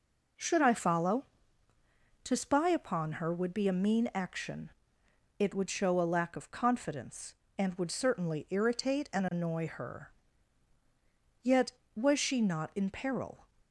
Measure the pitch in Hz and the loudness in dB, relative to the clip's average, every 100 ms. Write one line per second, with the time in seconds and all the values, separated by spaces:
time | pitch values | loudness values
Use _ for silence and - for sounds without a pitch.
0 | _ _ _ _ - 339 269 220 185 170 | _ _ _ _ 0 4 4 4 2 2
1 | 175 240 - _ _ _ _ _ _ _ | 2 0 -4 _ _ _ _ _ _ _
2 | _ _ - 247 - 285 349 330 - 170 | _ _ -4 -4 2 2 4 0 0 -4
3 | 156 160 165 175 180 208 196 185 202 226 | -4 -4 -2 -2 -2 0 0 2 2 2
4 | 240 190 180 - - 151 156 _ _ _ | 0 -2 -6 -8 -8 -10 -12 _ _ _
5 | _ _ _ _ 202 196 190 - 190 180 | _ _ _ _ 0 0 -2 0 2 2
6 | 170 175 170 156 - - 240 247 - 143 | 2 0 -2 -8 -14 -2 0 0 -4 -8
7 | - - - - _ - 190 180 170 - | -12 -14 -16 -18 _ -4 -4 -2 -4 0
8 | 254 - 170 156 - 190 226 240 262 277 | 0 0 -2 -2 -2 0 2 0 -2 -2
9 | 285 190 185 175 170 165 160 - 123 - | -2 -2 -2 -2 -2 -2 -4 -6 -10 -10
10 | 147 _ _ _ _ _ _ _ _ _ | -16 _ _ _ _ _ _ _ _ _
11 | _ _ _ _ 247 262 247 _ _ 214 | _ _ _ _ 4 4 4 _ _ 0
12 | 269 285 - 254 208 160 156 - 196 - | 2 2 2 2 2 0 -4 -2 -4 -2
13 | 269 233 107 - _ _ _ | -4 -2 -4 -10 _ _ _